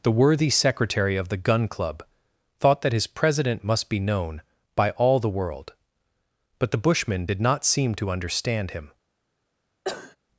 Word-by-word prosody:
The 115 - +3
worthy 145 +6 +4
secretary 110 -7 +2
of 95 -2 -4
the 105 - -3
Gun 115 +4 +1
Club - - -7 0.6
thought 140 0 +4
that - - 0
his 110 -3 +1
president 150 -8 0
must 110 +1 0
be 110 - -2
known 95 -6 -3 0.3
by 105 0 +2
all 130 +2 +3
the 115 -2 -1
world. 95 -3 -6 0.8
But - - -2
the - - 0
bushman 105 - 0
did 100 +2 -4
not 130 +5 +1
seem 130 -6 +3
to 100 -1 -4
understand 90 +3 -3
him. 80 -3 -12
110 Hz, 155 wpm, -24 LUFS, 95-125 Hz, 0.8 s, worthy